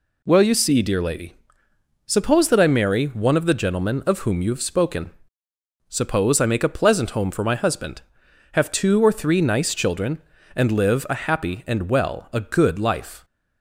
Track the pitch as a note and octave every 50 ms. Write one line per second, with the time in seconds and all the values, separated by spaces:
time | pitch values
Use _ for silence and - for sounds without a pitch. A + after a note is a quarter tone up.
0 | _ _ _ _ _ - D#3+ F#3+ G3+ A3 A#3 - - - C#3+ B2 G2+ G#2 G2 F#2
1 | F2 E2 D#2+ D#2 F2 E2 - _ _ _ _ _ _ _ _ _ _ _ _ _
2 | _ - - G3+ - - D4 E4+ D#4+ - A#3+ G#3 F3+ D#3 C#3 A#2+ G#2 G2 G2 A2+
3 | C#3+ D3 A#2+ A2 G#2 B2 D3 D#3+ E3 E3 D#3+ A2+ A2 F#2 F2+ F2+ F#2 G#2 B2+ C#3
4 | - - G3 - - A#2+ F#2+ F2 F2+ G#2+ A#2+ C3+ - - - F3+ F3 E3+ - F2
5 | D#2+ - - _ - _ _ _ _ _ _ _ _ _ _ _ _ _ - -
6 | A#2+ - - G#2 F#2+ A#2 D3 - B2+ A2+ A2+ A#2 - - - - D#3+ G#3 A3+ F3+
7 | A#2+ - - A2+ G2 F#2+ - - G#2 A2 B2 A#2+ - F3+ - - - D#2+ - -
8 | - _ _ _ _ _ _ _ _ _ - D#3 D3 - - - - G3 G3 G#3+
9 | A3+ A3 G#3+ - - D3+ E3 F#3 E3+ B2 G#2 B2+ E3 - - - - F#2+ F2 -
10 | F#2+ B2 D#3 D#3+ _ _ _ _ _ _ - - B2+ A#2 A2 G#2+ G2+ G2 A#2 C3+
11 | - - C3+ - - - D#3+ - - F2 F2+ A2+ - - A#2 G#2+ F2+ F2+ B2 C3+
12 | F#2 - - - - - - A#2 G2+ - - E3 D#3+ G#2 D#2+ G2+ G#2+ A2+ F#2+ C#2+
13 | - - - - _ _ _ _ _ _ _ _